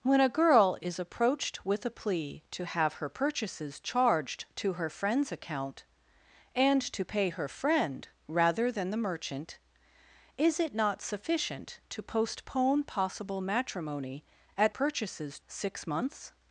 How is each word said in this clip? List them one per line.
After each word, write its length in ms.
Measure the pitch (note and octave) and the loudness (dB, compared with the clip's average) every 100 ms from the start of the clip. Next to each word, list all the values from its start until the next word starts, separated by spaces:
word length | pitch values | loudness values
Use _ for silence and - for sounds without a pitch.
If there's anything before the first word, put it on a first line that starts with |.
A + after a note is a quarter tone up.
When 180 | B3+ C4+ | 4 6
a 80 | C4 | 4
girl 500 | C#4 E4 C4 F#3+ - | 4 8 8 6 2
is 160 | F3 F3 | -4 -4
approached 640 | F3 - A#3+ C#4+ - - | -8 2 2 2 -4 -6
with 220 | F#3+ G3+ | -2 -2
a 60 | A#3+ | -2
plea 500 | - G#3+ F3 C#3+ C#3+ _ | -4 -2 -2 -2 -8 _
to 140 | - | -8
have 300 | F3 F3 D#3 | -4 0 0
her 140 | - C#3+ | 0 -8
purchases 720 | - C#4+ - G3 - D3+ - | 0 -2 0 -6 -6 -10 -8
charged 680 | - B3 B3+ D#3+ D#3+ - - | -4 2 4 4 0 -10 -10
to 180 | - G3 | -4 -2
her 160 | F3 D#3+ | 0 -4
friend's 420 | - G3+ B3+ C#4+ | -2 0 2 0
account, 520 | F3 - C#3+ C#3 - - _ _ _ _ - _ | -4 -6 -4 -4 -8 -20 _ _ _ _ -20 _
and 260 | B3+ C4+ C#4 - | 2 4 4 0
to 120 | - | -4
pay 240 | F#3 G#3+ F#3+ | -2 0 0
her 180 | E3 C#3 | -2 -6
friend 600 | - C#4+ D#4+ E3 C3+ - _ - | -2 2 2 2 -4 -12 _ -4
rather 440 | E3 E3+ E3+ A#3+ | 4 4 4 0
than 180 | A3+ F#3 | 0 -2
the 80 | A3 | 0
merchant, 600 | G#3+ E3 - C3+ E3 - _ _ _ _ _ - _ - | -2 -4 -6 -6 -8 -14 _ _ _ _ _ -20 _ 2
is 200 | D#4+ E4 | 2 2
it 140 | E4 | -2
not 300 | A3 G#3 - | 2 0 0
sufficient 800 | - G3+ - - - C3+ F2 - _ | -6 -6 -2 -2 -2 -6 -10 -16 _
to 120 | - | -12
postpone 840 | - A3+ A3+ - - C4 B3+ C#4+ | -2 -2 -2 -4 -6 0 2 2
possible 560 | C#4+ - F#3+ - G3+ G3 | 0 -2 -2 -2 -6 -4
matrimony 840 | F#3+ G#3+ B3+ F#3 D#3 D3 C3 C#3 _ _ _ - | 0 -2 -2 -6 -4 -4 -6 -10 _ _ _ 2
at 180 | G#3+ | 2
purchases 680 | - C#4+ - G3+ - D3 - _ | 4 -2 0 -6 -6 -8 -10 _
six 400 | - G3 - - | -6 -6 -4 -4
months? 460 | D3+ B3+ - - _ _ | -2 -2 -6 -20 _ _